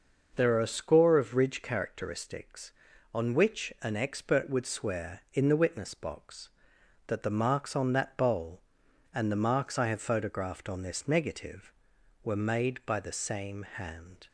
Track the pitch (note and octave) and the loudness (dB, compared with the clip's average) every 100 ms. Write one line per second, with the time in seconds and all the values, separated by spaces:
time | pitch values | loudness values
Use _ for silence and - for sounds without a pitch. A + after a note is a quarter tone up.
0 | _ _ _ - B2 A2+ A2+ - - D#3+ | _ _ _ 0 4 4 0 -4 6 8
1 | E3+ D#3+ A2 B2 C3+ - - A2+ F2+ - | 8 6 4 2 2 0 -4 -4 -4 -8
2 | E2+ E2 - - - - - _ - - | -8 -8 -10 -12 -14 -18 -18 _ -20 -20
3 | _ A2+ A#2+ B2 G#3+ - - - A2+ G#2 | _ -2 0 4 2 2 -10 -6 -4 -2
4 | C#3 - - C#3+ C3+ C3 B2 - G#2+ F2+ | -4 -6 2 2 2 -2 -2 -6 -4 -4
5 | E2 F2 _ - C#3 D3+ E3 - F#2 - | -8 -14 _ 0 4 4 2 0 -10 -8
6 | E2 D2 - - - _ _ _ _ _ | -8 -8 -16 -18 -18 _ _ _ _ _
7 | - A2 G#2+ G#2 A#2 C#3 - C#3+ C3 C3 | -6 -4 -2 2 2 2 0 -2 2 0
8 | - - B2+ G2 E2 F2 _ _ _ _ | -2 2 2 2 -4 -14 _ _ _ _
9 | _ - A2 G#2 A2+ C3 C3+ - A#2 A2 | _ -2 0 2 2 0 0 -2 0 -2
10 | - A2+ G2+ - F#2 F2 - F#2 F#2 - | -2 -2 -2 -4 -6 -6 -8 -6 -6 -6
11 | - E3 C#3+ - - F#2+ - _ _ _ | 0 0 0 -8 -12 -14 -20 _ _ _
12 | _ _ A#2 G#2 G#2+ A#2 B2+ B2+ - G#2+ | _ _ -4 0 0 0 0 -2 -4 -4
13 | F2+ - - G#2 G2+ G2+ G2+ - F2+ E2 | -4 -8 -6 -6 -6 -10 -12 -10 -10 -10
14 | E2+ F2+ - | -16 -20 -20